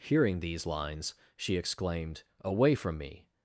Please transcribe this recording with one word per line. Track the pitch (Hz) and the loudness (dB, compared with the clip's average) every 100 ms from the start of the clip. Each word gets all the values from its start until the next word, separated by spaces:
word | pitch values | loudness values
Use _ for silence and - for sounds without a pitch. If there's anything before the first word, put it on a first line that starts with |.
Hearing | - 151 117 90 | 2 4 4 2
these | 85 82 | -2 -4
lines | 85 76 73 76 - - _ - | -2 -2 -4 -6 -8 -10 _ -10
she | - 90 | -2 0
exclaimed, | - - 92 85 80 80 _ _ | 0 -2 -2 -2 -4 -10 _ _
"Away | 95 98 139 | -4 4 4
from | 143 90 78 | 4 0 -4
me! | 69 - _ _ | -8 -12 _ _